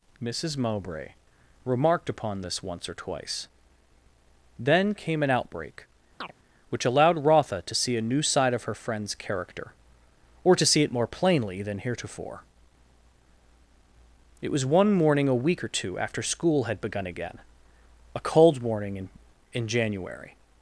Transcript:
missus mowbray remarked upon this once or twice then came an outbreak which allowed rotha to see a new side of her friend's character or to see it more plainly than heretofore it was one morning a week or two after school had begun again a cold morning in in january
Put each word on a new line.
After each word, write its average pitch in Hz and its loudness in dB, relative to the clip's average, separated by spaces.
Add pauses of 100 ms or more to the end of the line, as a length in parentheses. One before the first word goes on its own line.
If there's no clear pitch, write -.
(180)
missus 139 -6
mowbray 95 -4 (560)
remarked 147 2
upon 104 -6
this 90 -8
once 90 -8
or 87 -10
twice - -10 (1120)
then 175 2
came 160 -4
an 143 2
outbreak 90 -4 (840)
which - -4
allowed 147 6
rotha 143 4
to - -10
see 123 0
a 110 0
new 127 0
side 131 2
of 120 -4
her 110 -6
friend's 107 -6
character - -8 (720)
or 185 8
to 156 2
see 151 4
it 147 2
more 120 0
plainly 113 0
than 101 -6
heretofore - -8 (2000)
it - -4
was 135 0
one 190 4
morning 151 4
a 127 2
week 147 0
or 110 -8
two 92 -6
after 110 -4
school 151 0
had 107 -4
begun 101 -6
again 85 -8 (760)
a - -6
cold 156 6
morning 104 -4
in 95 -8 (440)
in 117 -4
january 104 -2 (260)